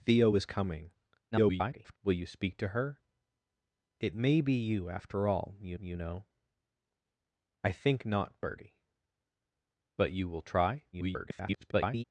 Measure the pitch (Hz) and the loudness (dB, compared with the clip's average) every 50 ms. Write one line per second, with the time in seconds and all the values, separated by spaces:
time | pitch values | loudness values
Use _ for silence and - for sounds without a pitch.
0 | _ - 117 117 117 110 104 98 - - - 104 98 92 82 78 82 87 _ _ | _ 4 6 6 6 6 4 4 0 0 -4 -4 -2 -2 -4 -8 -10 -16 _ _
1 | _ _ _ _ _ _ 113 110 107 101 92 92 95 - - - - - - _ | _ _ _ _ _ _ 2 4 4 4 4 2 0 -2 -2 -10 -18 -20 -20 _
2 | _ 98 92 87 87 - - _ 107 95 - - 110 95 92 117 131 143 143 _ | _ 0 0 0 -2 -10 -6 _ -4 -4 -4 -4 -6 -4 -2 -4 -4 -4 -8 _
3 | _ _ _ _ _ _ _ _ _ _ _ _ _ _ _ _ _ _ _ _ | _ _ _ _ _ _ _ _ _ _ _ _ _ _ _ _ _ _ _ _
4 | 117 101 78 110 120 135 151 160 143 135 131 123 113 110 110 101 87 87 90 - | -4 -4 -2 0 2 4 4 4 4 2 0 0 0 0 0 -2 -2 -4 -6 -8
5 | - - - 98 101 104 98 87 85 - 98 98 104 90 87 87 95 90 87 87 | -8 -4 -2 0 2 2 2 0 -2 -6 -12 -14 -12 -10 -10 -10 -8 -8 -6 -6
6 | 85 82 85 92 95 _ _ _ _ _ _ _ _ _ _ _ _ _ _ _ | -6 -6 -6 -8 -10 _ _ _ _ _ _ _ _ _ _ _ _ _ _ _
7 | _ _ _ _ _ _ _ _ _ _ _ _ - 98 92 - - 143 139 123 | _ _ _ _ _ _ _ _ _ _ _ _ -4 -4 -4 0 0 0 0 0
8 | - 110 104 101 98 - _ _ - 69 52 - - - _ _ _ _ _ _ | -2 -2 -2 -2 -2 -4 _ _ -8 -8 -8 -10 -16 -20 _ _ _ _ _ _
9 | _ _ _ _ _ _ _ _ _ _ _ _ _ _ _ _ _ _ _ - | _ _ _ _ _ _ _ _ _ _ _ _ _ _ _ _ _ _ _ 0
10 | 98 71 90 95 92 90 82 80 - - - 92 87 92 123 147 _ _ - 87 | 0 2 2 -4 -4 -4 -6 -8 -8 -2 2 2 2 2 0 -6 _ _ -10 -6
11 | 87 95 90 - - - - - 98 98 98 _ - _ - 101 90 104 127 117 | -4 -4 -4 -4 -8 -10 -6 -4 -2 -2 -2 _ -6 _ 0 0 2 2 -2 -4
12 | 117 _ | -6 _